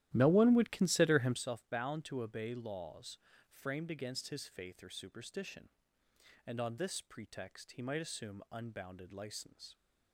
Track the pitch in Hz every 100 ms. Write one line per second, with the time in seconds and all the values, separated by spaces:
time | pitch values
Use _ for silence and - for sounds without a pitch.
0 | _ 113 139 190 233 240 220 - 180 -
1 | 160 147 123 123 - 120 _ 120 127 156
2 | - 135 110 113 110 123 113 95 82 -
3 | - - _ _ _ - 135 143 165 151
4 | 127 127 - 143 - - 92 - 92 -
5 | 98 113 - 190 190 - - _ _ _
6 | _ _ - _ - 120 117 117 190 -
7 | _ - 104 - 95 - - - 123 151
8 | 165 - 107 101 - 113 117 110 92 92
9 | 90 98 107 - - _ - - _ _
10 | _